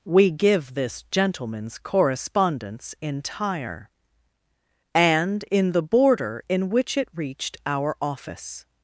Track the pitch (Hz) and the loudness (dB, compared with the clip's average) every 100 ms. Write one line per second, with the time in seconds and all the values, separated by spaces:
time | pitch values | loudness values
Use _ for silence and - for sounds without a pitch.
0 | - 180 196 151 202 202 131 131 127 - | 4 6 6 4 2 2 -2 -6 -6 -6
1 | _ 190 196 - 120 110 110 - - 190 | _ 0 0 -2 -8 -6 -10 -12 -2 2
2 | 147 131 - 202 185 135 101 110 - - | 2 0 -4 0 0 -2 -8 -12 -16 -10
3 | 151 139 - - 208 175 117 82 104 _ | -8 -6 -8 -6 -4 -4 -8 -12 -16 _
4 | _ _ _ _ _ _ _ _ _ 165 | _ _ _ _ _ _ _ _ _ 4
5 | 170 160 180 202 - 196 185 175 156 233 | 4 4 0 -4 0 0 2 0 2 4
6 | 269 233 113 113 - 185 190 233 254 277 | 6 4 -2 -8 -4 -2 0 0 0 -4
7 | 262 160 143 135 - - 143 143 147 - | -4 -6 -8 -6 -12 -8 -4 -2 -2 -2
8 | 147 139 - - - - _ _ | -4 -6 -10 -14 -14 -18 _ _